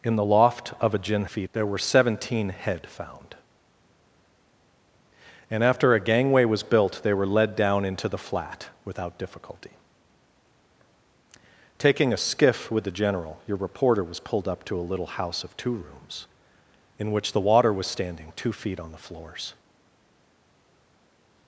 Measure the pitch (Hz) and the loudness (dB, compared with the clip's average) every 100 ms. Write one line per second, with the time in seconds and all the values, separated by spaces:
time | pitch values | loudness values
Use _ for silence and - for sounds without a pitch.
0 | 113 110 104 104 120 - - - 110 101 | 0 0 4 6 6 4 -14 -2 0 0
1 | 92 104 95 - 95 113 107 98 - 135 | -2 -2 -2 -6 -6 -4 -4 -4 4 4
2 | 123 107 - 117 98 90 - 87 - - | 4 0 -4 -4 -4 -4 -6 -6 -10 -16
3 | 80 - - - _ _ _ _ _ _ | -16 -16 -20 -20 _ _ _ _ _ _
4 | _ _ _ _ _ _ _ _ _ _ | _ _ _ _ _ _ _ _ _ _
5 | _ _ - - _ 110 120 127 127 113 | _ _ -20 -20 _ 2 2 4 4 4
6 | 98 113 135 131 117 107 - 113 98 - | 4 2 4 4 4 0 4 4 4 0
7 | 107 98 98 104 107 101 101 101 98 95 | 0 0 2 2 2 2 2 2 -2 -4
8 | 104 92 - 92 78 - - _ - - | -6 -6 -6 -8 -8 -14 -20 _ -14 -10
9 | 87 - 90 - - 82 - - _ _ | -10 -8 -12 -12 -18 -18 -18 -20 _ _
10 | _ _ _ _ _ _ _ _ _ _ | _ _ _ _ _ _ _ _ _ _
11 | _ _ _ - _ _ _ _ 143 139 | _ _ _ -20 _ _ _ _ 2 4
12 | 135 104 - - 143 - - 110 98 90 | 2 2 -2 4 4 4 -4 -4 -4 0
13 | 104 95 80 78 - 98 95 - 131 107 | 0 0 -6 -12 -8 -6 -6 0 2 2
14 | 85 87 - 107 95 90 - 92 87 92 | 0 -8 -6 -4 -2 -6 -6 -6 -4 -6
15 | 85 - 87 - 87 - 123 117 76 67 | -6 -6 -6 -6 -12 -8 -6 -6 -10 -20
16 | - - - _ _ _ _ _ _ - | -18 -18 -18 _ _ _ _ _ _ -8
17 | 107 104 98 104 98 113 120 98 92 - | -2 -2 0 0 4 6 6 0 -4 -6
18 | 90 82 80 - 123 107 107 90 82 78 | -6 -8 -14 -8 -6 -4 -6 -8 -10 -16
19 | - 82 80 - - - _ _ _ _ | -16 -16 -14 -14 -16 -16 _ _ _ _
20 | _ _ _ _ _ _ _ _ _ _ | _ _ _ _ _ _ _ _ _ _
21 | _ _ _ _ | _ _ _ _